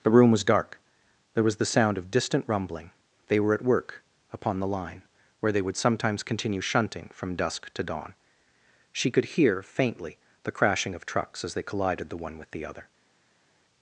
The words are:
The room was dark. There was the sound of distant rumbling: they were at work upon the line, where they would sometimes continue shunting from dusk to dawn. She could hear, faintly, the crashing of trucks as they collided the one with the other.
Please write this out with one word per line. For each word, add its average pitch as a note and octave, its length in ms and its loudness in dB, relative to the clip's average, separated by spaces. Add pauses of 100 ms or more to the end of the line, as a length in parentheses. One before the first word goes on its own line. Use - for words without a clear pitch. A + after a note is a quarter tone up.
The A2+ 60 2
room A#2+ 220 10
was G#2 120 4
dark. - 380 0 (540)
There A2+ 80 2
was G#2+ 140 2
the A2+ 80 0
sound G#2+ 340 2
of F2+ 100 -12
distant B2 380 0
rumbling: F2 420 -4 (380)
they G#2+ 120 2
were G#2 140 2
at G#2+ 80 0
work B2 420 0 (300)
upon G2 260 -4
the G2 60 -2
line, F#2+ 380 -6 (380)
where G#2+ 100 2
they G2+ 100 2
would F#2 160 -4
sometimes A2+ 460 0
continue G#2 380 -4
shunting G#2 520 -2
from F#2 220 -6
dusk E2+ 400 -4
to - 80 -6
dawn. E2+ 320 -8 (760)
She - 200 -2
could - 260 0
hear, G#2 240 4
faintly, G#2 560 -4 (260)
the G#2+ 80 -4
crashing G2 440 0
of E2+ 100 -14
trucks - 380 -6
as F2 100 -8
they F2+ 100 -6
collided F2+ 460 -4
the F2 80 -10
one D#2+ 220 -10
with D2+ 100 -18
the D#2 160 -8
other. - 220 -14 (960)